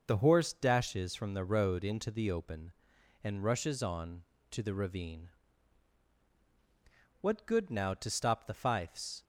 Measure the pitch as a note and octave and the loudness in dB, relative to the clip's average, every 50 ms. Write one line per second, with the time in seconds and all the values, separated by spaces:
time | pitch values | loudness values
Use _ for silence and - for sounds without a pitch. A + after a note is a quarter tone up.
0 | _ - A#2 F#2+ A#2 D3+ E3+ E3+ D#3+ - - _ - B2+ B2 B2 A#2+ - - F#2+ | _ 0 2 6 8 8 8 8 4 2 -4 _ 4 4 4 4 2 0 -2 -4
1 | F#2 F2+ - - A2 G2+ G2 G2 F#2 F2+ G#2+ G#2+ G2+ F#2+ F#2 F2 G2 G2+ G#2+ A2 | -4 -4 -4 -6 -6 -4 -2 -4 0 2 2 4 4 4 2 0 0 -2 -4 -2
2 | - A#2 G#2 A2+ A2 G2+ F2+ E2+ E2 - E2 D#2 D#2+ E2+ - _ _ _ _ _ | -4 -4 -4 -2 -2 0 0 -2 -4 -6 -12 -10 -10 -14 -16 _ _ _ _ _
3 | _ _ _ _ - G#2+ G2+ G2 G2 A2 B2 - - D#3 C#3+ C3 B2 F#2+ F2 E2+ | _ _ _ _ -6 -6 -4 0 0 0 0 2 0 -4 -2 -2 -2 -2 -2 -4
4 | E2 E2+ F2 F2 - _ _ _ _ _ - - G#2 G#2+ G2 G2 G2+ F2+ F#2 F#2 | -6 -8 -10 -12 -16 _ _ _ _ _ -8 -4 -4 -2 -2 -2 -2 -2 -2 -4
5 | F2 E2 E2 D#2+ E2+ E2+ _ _ _ _ _ _ _ _ _ _ _ _ _ _ | -6 -6 -8 -12 -14 -16 _ _ _ _ _ _ _ _ _ _ _ _ _ _
6 | _ _ _ _ _ _ _ _ _ _ _ _ _ _ _ _ _ - _ _ | _ _ _ _ _ _ _ _ _ _ _ _ _ _ _ _ _ -20 _ _
7 | _ _ _ _ - G3 A3 - _ - A3+ A3+ G3+ - B2 G#2 G2 F#2+ F#2+ - | _ _ _ _ 0 0 0 0 _ 0 0 0 2 0 -2 0 0 0 -2 -2
8 | - A2 - - - A#2+ A2+ - - - G#2 - - C3 A#2 G2+ F2 - - - | -4 -4 -4 0 2 2 0 0 -2 -12 -12 -2 0 0 0 0 -2 -6 -10 -10
9 | - - - - _ | -10 -10 -10 -12 _